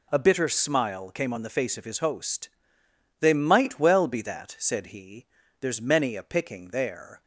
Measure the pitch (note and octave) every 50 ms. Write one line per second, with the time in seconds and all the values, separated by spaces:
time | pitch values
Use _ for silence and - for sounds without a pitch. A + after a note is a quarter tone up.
0 | _ _ D3 C#3+ B2 F#3+ F#3 F3+ E3 C#3+ - - - D3+ C#3+ C3 A#2+ G#2 F#2+ F#2
1 | F#2+ F#2+ _ - C#3 B2+ A#2+ A#2 A2 A2 - D3 C3 A2 - A#2 - A2+ G#2+ -
2 | D#3+ D#3 B2+ F2+ - - - - - - _ _ _ _ _ _ _ _ _ _
3 | _ _ _ _ D#3 D#3+ D#3 D3 D3 D#3 F#3 A#3 C4+ - - - D3 E3 F#3 F#3+
4 | F3+ C3 B2+ A2+ G#2 G#2+ F#2 F2 - - - - - - B2+ G#2+ F#2 F2 - G2+
5 | F#2+ F#2+ G2+ A#2 _ _ _ _ _ _ _ _ - C3 A#2 A2 A2+ C3 D3+ D#3+
6 | C#3+ B2+ A2 F#2+ - _ - E3+ - - G#2+ F#2 F2+ F2+ - C3 C3 G#2+ F2 -
7 | - - - _ _